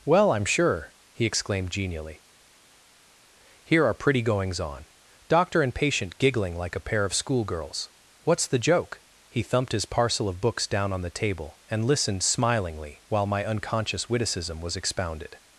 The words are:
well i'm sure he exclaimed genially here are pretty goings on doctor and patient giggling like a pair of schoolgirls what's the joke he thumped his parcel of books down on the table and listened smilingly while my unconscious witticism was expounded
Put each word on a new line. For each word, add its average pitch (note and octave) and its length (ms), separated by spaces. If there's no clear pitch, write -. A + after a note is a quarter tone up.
well F#3 280
i'm G#2 140
sure A#2 500
he - 140
exclaimed F#2+ 440
genially E2 540
here D#3+ 240
are G#2 80
pretty C3+ 280
goings G2 360
on D2+ 280
doctor E3 340
and B2+ 100
patient A#2+ 460
giggling G#2+ 380
like F2 180
a - 120
pair G#2+ 180
of F#2+ 100
schoolgirls F#2 760
what's - 260
the C3+ 100
joke C#3+ 420
he A2+ 160
thumped B2+ 260
his G#2+ 160
parcel A#2 420
of F#2 120
books - 260
down G2+ 260
on F#2 100
the F2 80
table F#2 500
and A2 140
listened A#2 400
smilingly F2 840
while G2+ 200
my G2+ 160
unconscious G#2+ 680
witticism F2 500
was E2+ 160
expounded E2 640